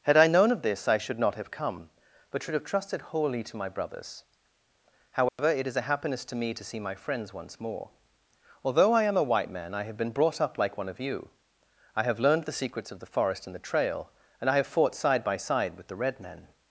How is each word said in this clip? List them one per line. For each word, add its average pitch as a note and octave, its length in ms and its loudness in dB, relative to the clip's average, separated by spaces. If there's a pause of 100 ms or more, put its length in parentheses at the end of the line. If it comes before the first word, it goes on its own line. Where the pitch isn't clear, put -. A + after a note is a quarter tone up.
Had D3+ 120 6
I D#3+ 80 10
known F3+ 260 6
of F3+ 120 -2
this G#2 240 0
I A2 100 6
should A2+ 220 -4
not G#2+ 160 2
have G#2+ 160 -10
come, F#2 400 -6 (400)
but C3+ 100 -4
should D#3 140 -6
have D3 80 0
trusted - 500 -4
wholly C#3+ 300 0
to - 140 -10
my G2 120 -4
brothers. - 540 -8 (880)
"However, C3 360 0
it C3+ 200 0
is B2+ 100 -4
a A#2+ 100 -4
happiness C#3+ 380 -2
to - 100 -10
me A#2 200 -2
to - 80 -12
see A2+ 160 -8
my G2 160 -4
friends A2+ 400 -6
once E2 240 -12
more. G#2+ 320 -8 (760)
Although D#3+ 280 4
I A3+ 100 4
am G3+ 120 0
a D#3 140 2
white G#2+ 220 2
man, F2+ 240 -8
I G2+ 80 -4
have G#2+ 140 -10
been A#2 140 -2
brought D3+ 300 2
up D3 160 0
like G2+ 180 0
one F#2+ 140 -4
of F2+ 100 -10
you. B2+ 300 -4 (680)
I A2 60 2
have A2+ 180 0
learned D3+ 260 4
the - 140 -6
secrets A#2+ 320 -6
of G2 80 -12
the - 120 -16
forest G2 340 0
and F#2 80 -10
the F#2 140 -12
trail F#2 420 0 (300)
and B2+ 100 0
I C#3 60 2
have C#3 100 4
fought - 300 2
side C3 280 2
by G2 140 0
side G2 400 -2
with - 100 -16
the F#2+ 80 -10
red A#2+ 240 -4
men. F2 280 -14 (240)